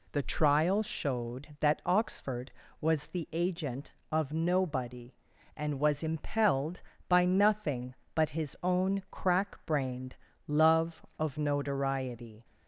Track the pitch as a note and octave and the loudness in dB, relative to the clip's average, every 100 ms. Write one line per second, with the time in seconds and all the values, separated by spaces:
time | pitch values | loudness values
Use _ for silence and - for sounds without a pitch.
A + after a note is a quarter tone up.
0 | _ D3 - - D3+ D3 E3+ G3+ G#3+ - | _ -4 -2 4 4 4 2 0 -2 -4
1 | D3 B2 A#2+ B2 C#3+ D3 D3 D#3 - F#3+ | -2 -2 -4 -8 -10 0 0 2 2 0
2 | A3+ - - B2 B2+ - - - D#3 D#3+ | 0 -6 -6 -6 -8 -16 -20 -4 0 0
3 | - F3+ - E3 F3 E3+ C#3+ B2 - _ | -2 -6 -4 -2 -2 -2 -4 -6 -10 _
4 | _ D#3 C#3+ D#3 E3 F#3 F3+ C3+ B2 B2 | _ -2 -2 -2 0 0 0 -4 -6 -10
5 | A#2+ _ _ _ - - D3 C#3 D3 C#3+ | -14 _ _ _ -20 -6 -4 2 0 2
6 | D#3+ D#3+ - A3 G#3+ C3+ D3+ F3+ - _ | -2 -2 0 2 4 2 -2 -8 -16 _
7 | - F3+ F3+ F#3 G#3 G#3 - B2 B2 - | 2 4 4 4 4 2 -2 -4 -6 -12
8 | _ - D#3 D#3+ D3+ - F3+ F3+ F#3+ G3 | _ 0 0 0 -4 -2 0 2 2 -2
9 | - - F#3 F3+ G3+ - - D3+ C3 B2+ | -6 -2 0 2 -2 -10 -2 0 0 -4
10 | C3 - - _ - D3 D#3+ D#3+ E3 - | -8 -12 -20 _ -2 4 6 4 0 -8
11 | - - D#3 D3+ D3 C#3+ C#3+ C#3 C#3 C3+ | -20 -4 -4 0 0 0 -2 -2 -2 -2
12 | C3 A#2+ A#2 G#2+ - _ | -4 -8 -12 -14 -20 _